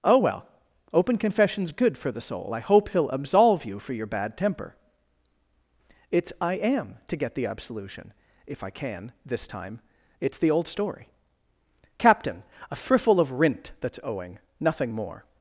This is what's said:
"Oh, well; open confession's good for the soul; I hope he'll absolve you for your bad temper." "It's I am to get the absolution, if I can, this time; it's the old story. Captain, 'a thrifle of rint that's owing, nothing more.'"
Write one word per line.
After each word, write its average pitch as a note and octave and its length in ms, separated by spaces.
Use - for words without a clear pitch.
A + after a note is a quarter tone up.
"Oh, A3+ 140
well; C3 280
open F#3 240
confession's G3+ 540
good A3+ 260
for C#3 140
the A2+ 100
soul; G2 340
I A#2 60
hope G#3 300
he'll D3+ 200
absolve F3 560
you G2+ 140
for C3 140
your A2 120
bad G#2 300
temper." F3 400
"It's F3 300
I F3 140
am G#3 420
to E3+ 80
get C#3 200
the B2 100
absolution, G2+ 680
if C#3 180
I G2 60
can, A2 420
this B2 220
time; G2 340
it's - 180
the E3 120
old E3 180
story. - 400
Captain, C#3 460
'a C3 40
thrifle A3+ 440
of C#3 120
rint C3+ 480
that's - 220
owing, F#2 380
nothing C#3+ 340
more.'" G#2 320